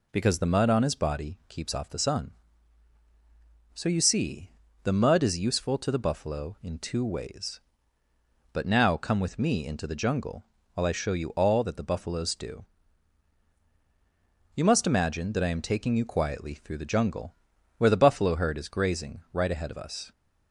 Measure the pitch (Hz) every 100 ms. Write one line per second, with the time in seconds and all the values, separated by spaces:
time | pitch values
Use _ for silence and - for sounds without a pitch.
0 | _ 104 101 82 87 92 113 113 135 -
1 | 76 73 76 - _ - 78 69 73 73
2 | - 139 67 - _ _ _ _ _ _
3 | _ _ _ _ _ _ _ - 170 170
4 | - - 92 - 92 _ _ _ - 95
5 | 120 165 123 87 107 - - 139 - 131
6 | 95 76 78 73 76 98 87 80 - 120
7 | 123 80 - - - - _ _ _ _
8 | _ _ _ _ _ 82 82 113 110 82
9 | - 107 92 - 151 101 71 76 76 78
10 | 110 139 - - _ _ _ - 87 82
11 | - 90 80 - 98 113 113 - 73 90
12 | - 85 82 - - - - _ _ _
13 | _ _ _ _ _ _ _ _ _ _
14 | _ _ _ _ _ - 175 233 - 110
15 | 82 82 90 104 90 85 - 107 123 117
16 | 117 87 76 73 73 73 - 76 76 107
17 | 113 - - _ _ _ _ _ 113 101
18 | 139 - 95 82 85 73 71 - 95 82
19 | 71 82 - 87 90 92 78 - - -
20 | - _ _ _ _